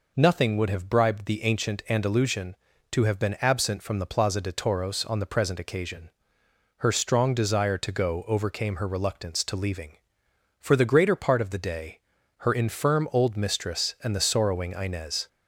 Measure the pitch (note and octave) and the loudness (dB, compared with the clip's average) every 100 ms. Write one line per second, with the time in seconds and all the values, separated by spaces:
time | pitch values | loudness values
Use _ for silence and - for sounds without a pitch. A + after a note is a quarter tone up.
0 | _ - D#3+ - A#2+ G#2+ G#2+ G2+ F#2 A#2 | _ 4 4 6 2 4 2 0 2 4
1 | A2+ G#2 G#2 G#2+ A2+ A2 - G#2 - A2 | 4 2 -2 0 0 0 -2 -6 -2 0
2 | G2+ A2 C3 G#2 F2+ - _ _ _ - | 2 2 2 -2 -6 -12 _ _ _ 2
3 | A2 G2 G#2 G2+ B2+ C3 - G2 - G#2 | 2 2 -2 0 0 2 0 -4 -4 -4
4 | F2+ - G#2+ G2 F#2 - A#2 F#2 F#2 G2+ | -2 0 2 0 -4 -4 -2 0 -2 -4
5 | - G#2+ G2 - F#2+ F#2 F2 F#2+ F2 E2+ | -4 -4 -2 0 0 -4 -6 -6 -6 -10
6 | E2 _ _ _ _ _ _ _ A#2 - | -16 _ _ _ _ _ _ _ 0 0
7 | - A#2+ B2+ A#2+ G#2+ G#2+ G2+ F#2+ - F#2+ | 2 2 2 2 2 2 0 -2 -4 -2
8 | F#2 E2+ F#2 G#2+ G#2 - G#2+ F2+ G2+ F#2 | -2 -2 -2 -2 -2 -4 -6 -4 -4 -2
9 | G2 - F2 D#2+ - G2 G2+ F#2 D#2 _ | -2 -4 -8 -6 -4 -2 -2 -4 -10 _
10 | _ _ _ _ _ _ - C3+ A#2+ C#3 | _ _ _ _ _ _ 2 4 6 6
11 | F#3+ F#3 - B2+ G2+ F#2+ F2+ E2 D#2+ - | 4 2 2 0 0 -4 -4 -6 -10 -16
12 | _ _ _ _ A#2+ A#2+ A2+ - D3 D3+ | _ _ _ _ -2 0 0 0 0 2
13 | D#3 B2 B2+ G#2 G2+ - F#2 E2 - - | 2 2 2 0 -2 -2 -6 -4 -6 -4
14 | A#2 G2 - A#2 G#2 F2+ F2+ F2+ F#2+ F2 | -4 -2 0 2 2 0 -4 -4 -6 -6
15 | D#2+ - - _ | -6 -8 -8 _